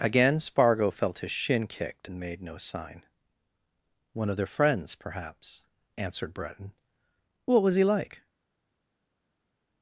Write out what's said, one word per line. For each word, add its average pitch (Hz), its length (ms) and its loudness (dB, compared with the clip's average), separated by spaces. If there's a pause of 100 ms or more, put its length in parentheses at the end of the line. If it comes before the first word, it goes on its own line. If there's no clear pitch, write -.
Again 127 380 4
Spargo 117 500 4
felt 92 300 -2
his 92 100 -6
shin 113 380 -2
kicked - 420 -10
and 90 140 -8
made 87 200 -8
no 82 160 -10
sign. 82 480 -4 (1080)
"One 110 160 -2
of 98 80 0
their 98 100 0
friends, 139 480 0
perhaps," - 720 -12 (300)
answered 90 360 -6
Breton. 98 380 -10 (760)
"What 247 160 4
was 190 120 4
he 190 80 4
like?" 202 400 -2 (1600)